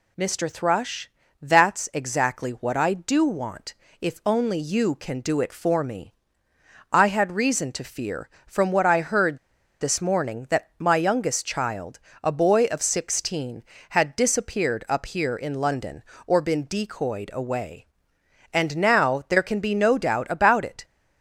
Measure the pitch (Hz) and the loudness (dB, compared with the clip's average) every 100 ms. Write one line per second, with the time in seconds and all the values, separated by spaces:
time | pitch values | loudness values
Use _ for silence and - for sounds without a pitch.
0 | _ - 185 - 165 - 175 180 247 - | _ -6 -4 -2 -4 0 2 2 0 -10
1 | - _ _ _ 143 165 180 - - 151 | -12 _ _ _ 6 8 8 2 -6 -6
2 | 127 135 127 - 127 117 120 127 165 190 | -2 0 0 0 -8 -4 -2 0 0 -2
3 | - 285 311 170 117 - - - _ _ | -2 0 0 -2 -8 -10 -18 -20 _ _
4 | 170 - 208 226 240 175 151 208 220 139 | -6 -4 -2 0 0 -2 -2 0 0 -2
5 | - 127 127 151 127 - 170 165 135 101 | -6 -6 -2 0 -2 -2 0 0 -2 -8
6 | 80 _ _ _ _ _ _ - _ 165 | -14 _ _ _ _ _ _ -20 _ 4
7 | 202 208 196 180 254 254 139 - 127 - | 4 2 0 0 0 0 -6 -8 -12 -8
8 | 110 78 - _ _ - 190 190 180 170 | -8 -8 -10 _ _ 0 2 4 4 2
9 | 160 214 180 143 _ _ _ _ 143 - | 2 2 0 -2 _ _ _ _ -4 -2
10 | 175 190 135 110 131 165 _ _ 175 165 | 0 -2 -2 -6 -2 -2 _ _ 2 4
11 | 175 247 175 - - - 123 104 90 - | 4 0 -2 -4 -6 -4 -4 -4 -10 -16
12 | _ - 156 147 170 214 233 143 - 180 | _ -4 -4 2 4 4 2 0 -2 -4
13 | - - - 170 127 113 _ - - 180 | -4 -6 -4 -6 -6 -10 _ -20 -2 0
14 | 151 - 247 - - 214 156 113 - 139 | 0 0 0 0 -4 -2 -2 -2 -2 -4
15 | - 180 143 120 147 139 139 139 98 71 | -4 -4 -4 -4 -6 -2 -2 -2 -8 -12
16 | - - - 175 156 156 139 202 214 - | -18 -20 0 2 2 -2 -2 -6 -6 -4
17 | 131 101 101 131 127 123 90 85 _ _ | -4 -4 -8 -8 -4 -4 -6 -14 _ _
18 | _ _ _ _ _ 165 160 147 202 233 | _ _ _ _ _ -2 -2 0 2 4
19 | 139 135 - 180 185 208 214 202 208 262 | 2 0 0 0 0 -4 -2 2 2 2
20 | 165 113 - 170 202 233 - - - _ | 0 -2 -2 4 4 4 -2 -12 -20 _
21 | _ _ | _ _